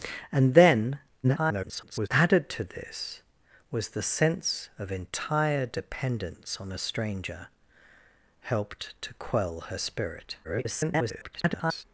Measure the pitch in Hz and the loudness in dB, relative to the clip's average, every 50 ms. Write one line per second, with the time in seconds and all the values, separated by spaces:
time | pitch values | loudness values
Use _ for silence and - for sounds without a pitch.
0 | - - - - - - - 139 131 131 127 165 180 175 139 110 107 127 139 - | -10 -10 -12 -12 -10 -2 4 4 4 8 10 10 10 10 8 6 2 0 -4 -6
1 | - _ _ _ - 127 135 156 160 156 110 98 92 90 - - - - - - | -10 _ _ _ 2 2 4 4 2 0 0 0 -4 -4 -8 -14 -14 -8 -4 -4
2 | 107 - - 135 165 170 196 175 143 - - - 101 90 - - - - - - | -2 2 4 4 6 6 6 4 4 0 -8 -8 -8 -8 -8 -12 -12 -12 -12 -12
3 | - - - - _ _ _ _ _ _ - - _ _ - 117 107 - - 107 | -12 -12 -14 -16 _ _ _ _ _ _ -20 -20 _ _ -4 -4 -4 -2 -6 -4
4 | 98 - - - 156 160 165 - - - - - - - _ - 104 92 95 92 | -4 -2 0 2 2 2 2 0 -4 -4 -4 -4 -8 -16 _ -10 -6 -6 -6 -6
5 | 90 - - - - - 151 151 151 151 147 143 131 113 - - - _ - - | -6 -8 -8 -8 -4 -2 0 2 2 2 0 0 -2 -4 -6 -8 -8 _ -8 -4
6 | - 131 123 107 98 85 87 - - - - - 101 95 92 92 - - - - | -2 -2 -2 -2 -4 -8 -8 -12 -12 -12 -10 -10 -8 -8 -8 -6 -6 -6 -4 -4
7 | 113 107 101 95 90 - 82 85 - - _ _ _ _ _ - - - - - | -4 -2 -4 -4 -6 -8 -10 -10 -14 -18 _ _ _ _ _ -20 -20 -20 -20 -20
8 | - _ _ _ _ _ _ _ - - 123 107 104 - - _ - - - _ | -20 _ _ _ _ _ _ _ -6 -2 -2 -2 -2 -4 -10 _ -14 -16 -14 _
9 | - - - _ - - - 113 95 87 82 82 - - 95 90 - - - - | -16 -16 -14 _ -6 -2 0 0 0 -2 -6 -8 -8 -8 -8 -6 -6 -6 -4 -4
10 | 107 85 82 82 - - - - _ - 98 110 - - - - 156 160 180 - | -4 -4 -6 -12 -14 -16 -18 -16 _ -6 -4 -4 -4 -4 -4 -2 -2 0 0 0
11 | 139 110 - - - - - - - 165 - - - 160 - - - _ | -2 -2 -6 -10 -14 -16 -10 -4 -2 -2 -2 0 -2 -4 -4 -4 -12 _